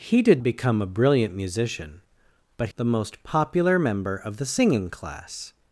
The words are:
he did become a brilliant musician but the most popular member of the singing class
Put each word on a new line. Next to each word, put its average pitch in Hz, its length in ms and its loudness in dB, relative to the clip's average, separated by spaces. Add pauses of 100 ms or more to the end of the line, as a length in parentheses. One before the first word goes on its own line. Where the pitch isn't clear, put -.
he 240 200 2
did 170 200 6
become 120 380 0
a 101 60 0
brilliant 110 500 2
musician 92 640 -6 (560)
but 117 200 -4
the 123 80 -4
most 113 380 -2
popular 175 560 0
member 101 380 -2
of 104 220 -10
the 139 80 -4
singing 131 420 2
class - 640 -14 (200)